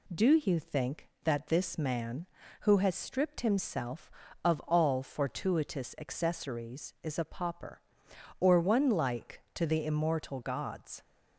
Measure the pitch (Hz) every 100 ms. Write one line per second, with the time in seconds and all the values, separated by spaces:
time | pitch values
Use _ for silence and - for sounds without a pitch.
0 | - 165 233 311 208 170 - - 127 -
1 | - _ - 147 - 165 185 - 143 123
2 | 117 127 180 _ - - 214 202 196 -
3 | - - 302 - 233 202 - 135 120 135
4 | - - - - 175 156 - 175 156 131
5 | 135 - 139 - 190 170 147 147 123 -
6 | 147 - 170 - - 120 117 127 - _
7 | 156 151 156 - 175 - - - _ _
8 | _ - - - 185 175 170 240 285 190
9 | 131 123 - - _ - 160 160 139 151
10 | 156 160 - 135 120 131 131 - - -
11 | _ _ _